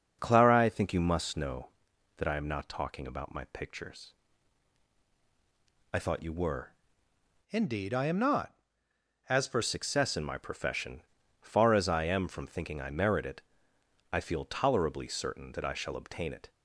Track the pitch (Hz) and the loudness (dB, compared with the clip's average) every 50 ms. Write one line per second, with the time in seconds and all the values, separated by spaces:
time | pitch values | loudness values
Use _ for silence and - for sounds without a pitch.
0 | _ _ _ _ - - 117 117 120 120 120 120 117 113 - - 104 - - 90 | _ _ _ _ 0 6 8 8 10 10 8 8 6 4 2 0 -2 2 2 2
1 | 85 87 85 82 - - - 78 73 67 64 62 62 - _ _ _ _ _ _ | 4 4 2 2 0 -4 -4 -4 -4 -4 -4 -8 -10 -14 _ _ _ _ _ _
2 | _ _ _ - 80 78 73 73 73 76 - - - - - - 78 69 - - | _ _ _ -6 -4 -2 -2 -2 -4 -4 -6 -6 -6 -8 -6 -6 -6 -6 -6 -10
3 | 73 - - 67 71 - - 69 67 _ - - - - - - 85 - - - | -10 -8 -8 -8 -10 -8 -10 -12 -12 _ -10 -10 -10 -10 -10 -12 -12 -12 -14 -18
4 | - - _ _ _ _ _ _ _ _ _ _ _ _ _ _ _ _ _ _ | -20 -20 _ _ _ _ _ _ _ _ _ _ _ _ _ _ _ _ _ _
5 | _ _ _ _ _ _ _ _ _ _ _ _ _ _ _ _ _ _ - 90 | _ _ _ _ _ _ _ _ _ _ _ _ _ _ _ _ _ _ -4 -2
6 | - 90 80 - - 82 80 85 87 82 71 65 - - _ _ _ _ _ _ | 0 0 -2 -2 -4 -8 -4 -2 -2 -2 -2 -4 -6 -12 _ _ _ _ _ _
7 | _ _ _ _ _ _ _ _ _ _ - 226 226 139 117 101 95 101 120 127 | _ _ _ _ _ _ _ _ _ _ -2 -2 0 0 -2 -4 -2 -2 -2 0
8 | 135 151 170 190 240 285 277 156 - - _ _ _ _ _ _ _ _ _ _ | 0 0 0 0 0 2 0 0 -2 -6 _ _ _ _ _ _ _ _ _ _
9 | _ _ _ _ _ - 127 135 131 - - 123 104 - - - - - - 143 | _ _ _ _ _ 0 2 2 2 2 -2 -2 0 0 -4 -4 -6 0 2 2
10 | 135 - - 85 76 69 67 67 - - - - - 65 62 - - 62 64 - | 2 2 0 -2 -4 -4 -6 -8 -8 -10 -8 -4 -4 -4 -2 -4 -6 -8 -12 -14
11 | - _ _ _ _ _ _ _ _ - - 107 113 117 110 104 92 92 82 80 | -18 _ _ _ _ _ _ _ _ 0 4 6 6 8 6 6 4 2 0 0
12 | 80 82 92 98 92 - - - 71 67 - 90 78 - 78 73 65 67 71 78 | 2 0 0 0 0 -2 -4 -10 -10 -8 -8 -8 -6 -6 -6 -6 -6 -6 0 2
13 | 95 107 101 80 62 67 - - _ _ _ _ _ _ _ _ _ _ _ _ | 2 4 2 2 0 -4 -10 -12 _ _ _ _ _ _ _ _ _ _ _ _
14 | _ _ - 87 - - 85 76 - _ - - - 139 131 101 82 76 67 69 | _ _ -4 -4 -2 -2 -4 -4 -4 _ -4 2 2 4 4 4 2 0 -2 -4
15 | 64 - - - - 64 - 67 67 65 69 - - 69 71 - - - 65 62 | -10 -8 -6 -6 -4 -6 -6 -8 -14 -10 -8 -6 -4 -4 -6 -6 -6 -6 -8 -8
16 | - - - - 87 78 64 - - - _ _ | -10 -10 -8 -6 -6 -6 -6 -10 -16 -20 _ _